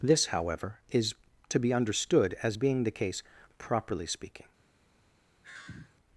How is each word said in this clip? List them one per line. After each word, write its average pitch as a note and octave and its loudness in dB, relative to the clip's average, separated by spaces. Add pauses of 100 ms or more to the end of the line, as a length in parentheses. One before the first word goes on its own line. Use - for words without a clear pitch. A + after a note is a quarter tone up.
This, D3+ 4
however, E2+ -4 (100)
is A2+ 2 (360)
to C#3 2
be A#2+ 2
understood A#2 2
as A2 -2
being C3 0
the A2 2
case - -4 (360)
properly G2+ -2
speaking. - -12 (1700)